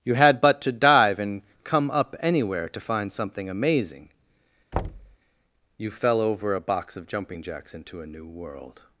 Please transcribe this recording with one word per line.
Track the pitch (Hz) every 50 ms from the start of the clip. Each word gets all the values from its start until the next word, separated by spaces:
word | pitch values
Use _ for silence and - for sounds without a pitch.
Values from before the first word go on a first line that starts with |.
| _
You | 127 120
had | 127 147 147 139 123
but | - 143 139 -
to | - 135
dive | 123 113 135 143 147 131 113 104 98 98
and | 104 101 101 98 _ _ _ _ _
come | - 160 151 143 143
up | - 147 135 - - -
anywhere | - 165 175 156 117 98 95 87 82 -
to | - 107
find | - - 113 107 104 98
something | - - 110 95 _ 101 98 95
amazing; | 92 98 127 156 165 135 104 80 71 67 - - _ _ _ _ _ _ _ _ _ _ _ _ - - - - - - - - - _ _ _ _ _ _ _ _ _ _ _ _
you | - 110 107
fell | - - - 123 117 113
over | 110 110 107 95 104 104 98
a | 92
box | 80 - 98 90 87 - -
of | 95 85
jumping | - - 104 92 - 92 82
jacks | 80 87 80 76 - - -
into | 82 80 - - 85
a | 80
new | 78 78 80 80
world. | 82 82 85 85 76 69 67 65 65 65 - - _ _ _